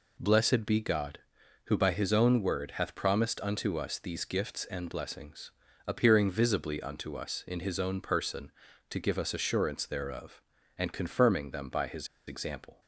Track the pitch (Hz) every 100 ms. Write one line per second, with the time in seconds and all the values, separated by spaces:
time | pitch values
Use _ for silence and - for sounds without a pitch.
0 | _ - 101 107 - 120 107 110 107 80
1 | 73 - _ _ _ _ - 98 95 90
2 | 95 107 120 123 95 73 71 - 85 -
3 | 98 101 113 - 101 104 107 80 - -
4 | 95 85 - 92 104 - - 90 85 85
5 | 71 - 73 - - _ _ _ - 92
6 | 117 107 101 92 120 98 76 76 69 73
7 | 80 71 - - - 90 92 90 92 95
8 | - 85 - 69 71 _ - - _ 98
9 | 101 92 85 - - 110 82 73 - 71
10 | 69 64 - - _ _ _ - 87 -
11 | 82 - 123 85 71 73 67 76 67 80
12 | - _ - 67 78 71 - -